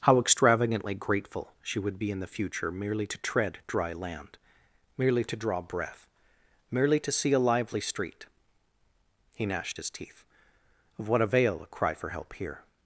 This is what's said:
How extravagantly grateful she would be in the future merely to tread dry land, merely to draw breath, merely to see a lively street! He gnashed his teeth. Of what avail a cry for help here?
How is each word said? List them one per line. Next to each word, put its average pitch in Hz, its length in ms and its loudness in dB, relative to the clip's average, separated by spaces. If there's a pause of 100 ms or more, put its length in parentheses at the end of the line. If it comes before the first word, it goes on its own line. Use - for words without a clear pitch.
How 131 180 8
extravagantly 117 760 4
grateful 98 680 -4
she - 160 -4
would 98 220 -4
be 104 120 -2
in 98 120 -4
the 92 60 -6
future 87 440 -4
merely 104 360 -4
to - 100 -10
tread - 500 -2
dry 87 240 -2
land, 82 460 -10 (600)
merely 127 280 2
to 117 100 -6
draw 107 260 -2
breath, 85 460 -8 (640)
merely 143 300 2
to - 100 -6
see 139 220 0
a 135 60 4
lively 120 420 2
street! - 440 -8 (1080)
He 113 100 -4
gnashed 95 340 -4
his - 120 -10
teeth. - 340 -14 (760)
Of 107 100 -6
what 113 140 4
avail 107 400 2
a - 40 -14
cry 80 280 -2
for 80 160 -8
help 80 240 -10
here? 76 320 -10 (200)